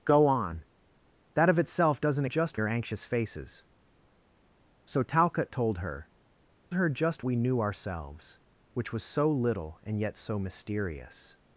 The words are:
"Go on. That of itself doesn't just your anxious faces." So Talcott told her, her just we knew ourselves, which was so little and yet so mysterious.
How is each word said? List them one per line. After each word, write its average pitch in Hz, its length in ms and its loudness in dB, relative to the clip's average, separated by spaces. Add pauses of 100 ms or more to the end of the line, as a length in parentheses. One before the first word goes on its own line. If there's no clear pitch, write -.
"Go 147 240 8
on. 98 380 0 (680)
That 160 140 6
of 165 80 4
itself 160 440 2
doesn't 143 240 2
just 160 340 -2
your 107 120 0
anxious 113 380 -2
faces." 107 600 -4 (1200)
So 135 180 0
Talcott 165 480 2
told 113 280 0
her, 76 320 -8 (640)
her 180 160 2
just 160 340 -2
we 127 120 0
knew 123 240 2
ourselves, 85 800 -6 (360)
which - 180 -4
was 113 120 -4
so 151 280 2
little 110 500 -2
and 107 160 -4
yet 104 180 -2
so 107 220 -4
mysterious. 95 1000 -6 (180)